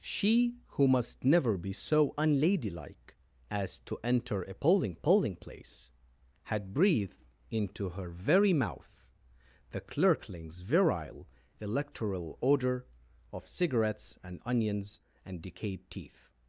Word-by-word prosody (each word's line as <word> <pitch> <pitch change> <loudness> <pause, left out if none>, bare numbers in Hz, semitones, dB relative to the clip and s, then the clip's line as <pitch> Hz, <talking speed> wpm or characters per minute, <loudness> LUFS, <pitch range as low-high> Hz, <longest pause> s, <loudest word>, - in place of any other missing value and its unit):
She, 240 +4 +3
who 140 - +2
must 125 -2 +1
never 130 - +4
be 95 +3 -5
so 150 +8 +2
unladylike 145 - 0 0.4
as 100 -2 -3
to - - -7
enter 120 -4 0
a 95 +1 -9
polling 155 - +2
polling - - +3
place, 65 - -14 0.5
had 100 -3 -4
breathed 120 - +2 0.3
into 100 -3 -2
her 90 0 -7
very 175 - +3
mouth 110 - -4 0.6
the - - -5
clerkling's 85 0 -1
virile 125 - +1 0.3
electoral 105 - -4
odor 125 -2 +2 0.5
of - - -9
cigarettes 115 - 0
and 90 -1 -10
onions 105 -4 -1 0.2
and 90 -4 -8
decayed 95 0 -7
teeth. - - -13
110 Hz, 115 wpm, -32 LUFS, 95-145 Hz, 0.6 s, never